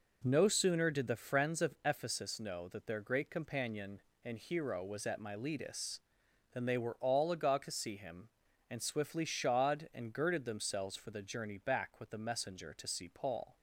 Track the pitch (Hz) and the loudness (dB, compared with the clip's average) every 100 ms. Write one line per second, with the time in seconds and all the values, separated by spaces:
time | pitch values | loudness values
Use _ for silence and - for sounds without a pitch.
0 | _ _ 127 143 202 - 185 165 165 143 | _ _ 4 6 6 6 4 6 4 2
1 | 117 117 - 139 147 165 165 - 147 147 | 0 -2 2 2 4 2 0 2 0 0
2 | 123 - 101 - 107 87 87 107 - 107 | -2 -4 -4 -4 -4 -4 -6 -8 -4 -6
3 | 104 131 151 170 151 143 120 107 98 101 | 0 0 0 -6 -2 -2 -2 -4 -6 -10
4 | _ _ 123 113 - 175 139 90 95 104 | _ _ -8 -8 -2 -2 0 -2 -2 -4
5 | 117 101 104 104 135 151 - - - - | -4 -4 -6 -4 -4 -4 -6 -6 -6 -8
6 | _ _ _ _ _ 127 123 123 117 - | _ _ _ _ _ -2 2 2 0 0
7 | 131 135 165 170 147 139 - - 120 98 | 4 6 4 2 4 2 0 -6 -6 -6
8 | 98 85 117 _ _ _ _ 120 - 151 | -10 -12 -16 _ _ _ _ -4 -2 0
9 | 143 165 160 - 139 123 135 147 160 120 | -2 -2 -2 0 4 6 4 2 -4 -8
10 | 117 120 165 170 120 107 - 101 98 - | -6 0 2 2 0 -4 -2 -2 -2 -6
11 | - 104 98 120 107 101 - 127 95 - | -8 -10 -6 -4 -4 -4 0 0 0 -10
12 | 120 110 110 117 - 90 82 - - - | -10 -6 -2 -2 -4 -8 -12 -8 -6 -6
13 | 90 - 139 117 - _ | -8 -6 -4 -2 -6 _